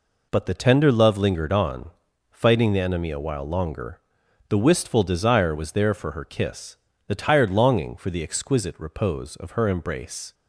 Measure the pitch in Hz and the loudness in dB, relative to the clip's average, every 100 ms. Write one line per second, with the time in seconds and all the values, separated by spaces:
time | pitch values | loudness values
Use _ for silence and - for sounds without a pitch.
0 | _ _ _ 104 - 92 127 135 151 113 | _ _ _ -4 -4 0 4 6 6 6
1 | 110 98 101 85 78 98 82 64 82 _ | 4 4 0 0 0 0 0 -6 -14 _
2 | _ _ _ _ 117 117 113 98 92 87 | _ _ _ _ 2 4 4 2 0 -2
3 | 85 73 76 73 71 90 87 69 60 - | -4 -6 -6 -8 -4 -4 -4 -6 -12 -14
4 | _ _ _ _ _ 104 127 180 - 123 | _ _ _ _ _ 2 4 2 0 0
5 | 90 85 110 120 85 76 78 101 104 101 | 0 0 2 2 2 -2 -4 -2 -2 -2
6 | 78 73 69 - 78 - - - _ _ | -8 -10 -12 -6 -6 -6 -20 -20 _ _
7 | - 131 - 151 110 98 127 113 62 60 | -8 -6 2 2 4 4 4 2 -4 -8
8 | 98 87 78 - - 135 90 - 80 - | -8 -6 -6 -10 -2 -2 -2 -10 -14 -4
9 | 104 69 62 - 85 - 107 92 82 69 | -4 -4 -10 -14 -10 -2 -2 -2 -4 -8
10 | 62 - - _ | -10 -14 -16 _